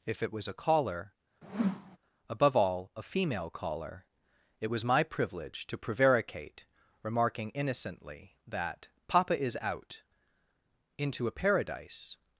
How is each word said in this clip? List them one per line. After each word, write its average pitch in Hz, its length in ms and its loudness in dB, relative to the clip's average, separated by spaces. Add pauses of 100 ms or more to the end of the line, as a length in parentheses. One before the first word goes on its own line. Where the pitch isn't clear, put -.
If 113 180 -2
it 101 100 -2
was 107 140 -4
a 98 60 -6
caller, 110 600 0 (1160)
above 131 260 4
all 92 400 4
a - 60 -10
female 127 480 -2
caller, 82 560 -6 (560)
it 110 80 -2
was 113 160 -2
my 127 180 4
privilege 87 640 -4
to - 100 -6
prevaricate, 113 920 2 (360)
remarking 113 480 0
innocently 92 880 -4 (100)
that 87 400 -6 (220)
'Papa 180 280 4
is 127 200 -2 (100)
out!' - 360 -6 (960)
Into 143 260 -2
a 110 60 0
paradise 87 840 -2 (220)